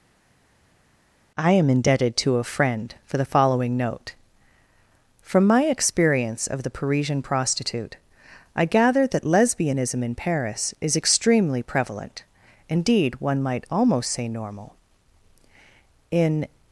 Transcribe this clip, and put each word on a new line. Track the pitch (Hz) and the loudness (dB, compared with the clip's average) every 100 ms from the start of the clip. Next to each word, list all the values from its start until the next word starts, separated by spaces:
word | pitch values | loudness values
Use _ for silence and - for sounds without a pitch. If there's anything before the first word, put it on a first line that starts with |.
| _ _ _ _ _ _ _ _ _ _ _ _ _ - | _ _ _ _ _ _ _ _ _ _ _ _ _ -2
I | 160 | 2
am | 196 147 | 4 4
indebted | 127 131 131 123 - | 4 4 2 2 0
to | 143 123 | 0 0
a | |
friend | 117 - 139 113 117 - _ | -2 -2 -2 -2 -8 -14 _
for | 135 | -4
the | 135 | 0
following | 143 135 127 123 123 | 2 2 2 0 -2
note: | 120 - - - _ _ _ _ _ _ _ _ _ _ | -4 -6 -14 -20 _ _ _ _ _ _ _ _ _ _
"From | - 185 196 | -2 2 4
my | 240 | 4
experience | 311 262 - - 165 135 117 110 - | 2 0 -2 2 2 2 -2 -6 -6
of | 135 | -6
the | 123 | -6
Parisian | - 139 143 143 143 | -6 -2 -2 0 -4
prostitute, | - 135 127 - 127 120 107 - _ _ - - _ - | -2 -2 -2 -4 -6 -8 -10 -14 _ _ -20 -20 _ -2
I | 165 | 2
gather | 220 240 262 269 | 4 4 2 0
that | - 151 | 0 2
Lesbianism | 180 240 - 156 135 123 127 | 4 2 0 -2 0 -2 -2
in | 120 | -4
Paris | 120 180 165 113 107 - - | -4 -4 -2 -4 -6 -8 -6
is | 156 156 | -4 -2
extremely | - - 226 226 170 127 | 0 0 4 4 2 -2
prevalent; | - 139 120 101 - - - _ _ _ - | -2 -2 -2 -6 -12 -18 -20 _ _ _ -4
indeed, | 160 170 233 135 127 | -2 2 2 2 -2
one | 139 139 | -2 -2
might | 135 123 | -2 -4
almost | - 170 247 131 - | -4 0 2 2 -2
say | - 117 | -6 -6
normal. | 113 107 101 104 _ _ _ _ _ _ _ _ _ _ _ _ _ _ | -8 -10 -12 -18 _ _ _ _ _ _ _ _ _ _ _ _ _ _
In | 170 160 151 - _ _ | 0 2 0 -4 _ _